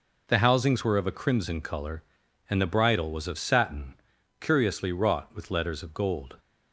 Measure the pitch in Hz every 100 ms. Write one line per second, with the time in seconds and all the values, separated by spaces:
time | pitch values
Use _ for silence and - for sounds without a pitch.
0 | _ _ _ 113 120 127 135 123 117 101
1 | 92 - - 123 87 82 - 78 73 78
2 | _ _ _ _ _ 98 95 107 117 104
3 | 80 80 80 76 - 123 95 73 67 -
4 | _ _ _ _ - 151 107 - 95 87
5 | 107 78 - - - 90 85 76 76 -
6 | 101 80 67 - _ _ _